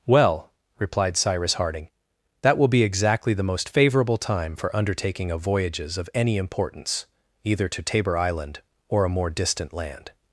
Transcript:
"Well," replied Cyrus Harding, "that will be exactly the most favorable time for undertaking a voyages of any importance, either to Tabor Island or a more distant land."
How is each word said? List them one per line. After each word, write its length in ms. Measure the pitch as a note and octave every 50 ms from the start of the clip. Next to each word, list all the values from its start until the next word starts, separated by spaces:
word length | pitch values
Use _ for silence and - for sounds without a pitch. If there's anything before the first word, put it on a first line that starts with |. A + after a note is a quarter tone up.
| _
"Well," 460 | B2+ B2 D3 C#3 F#2+ D#2+ D#2 - _ _ _ _ _ _ -
replied 360 | G#2 F#2 - G#2 G2 F#2 F2+
Cyrus 400 | - - G#2+ F#2 F2 F2 E2+ -
Harding, 340 | - F2+ E2 D#2 D#2+ D#2+ - _ _ _ _ _ _ _ _ _ _
"that 160 | - C3 D3
will 100 | C#3+ C#3+
be 160 | B2+ B2 B2 A2+
exactly 500 | G#2 F#2+ F#2+ G#2 G#2+ A2 - - A#2+ G#2+
the 100 | G2 F#2+
most 260 | F#2+ F#2 - -
favorable 500 | - - C#3+ C#3 C#3 B2+ C3+ B2 A#2 A#2
time 380 | G#2+ - - G#2+ F2+ E2 D#2+ D#2+
for 200 | - - F#2 -
undertaking 540 | G#2+ G#2 G2+ F#2 - - G2 F#2 - F#2+ F2
a 80 | E2+
voyages 600 | D#2+ E2 G2 G2+ G2 F#2+ F2 D#2 - D2+ D2+ E2+
of 120 | F#2+ E2+ - -
any 220 | A#2+ A#2+ A#2 A2
importance, 680 | G2 F#2 F#2 - - F#2+ - - D#2 - - - - - _ _ _ _ _ _ _ _
either 240 | G#2+ G#2+ F#2+ G2+ F2
to 140 | - - D#2+
Tabor 340 | - - A2 G2+ G2 F2
Island 440 | E2+ F2+ F2+ F2 D#2+ D2 D2 D2 - _ _ _ _ _
or 160 | _ G#2 G#2 F#2+
a 60 | F2+
more 200 | F2+ F#2 F2+ E2+
distant 440 | D#2 - F#2 - - - E2+ D2+ -
land." 380 | E2+ E2 D2 C2+ - - - _ _ _ _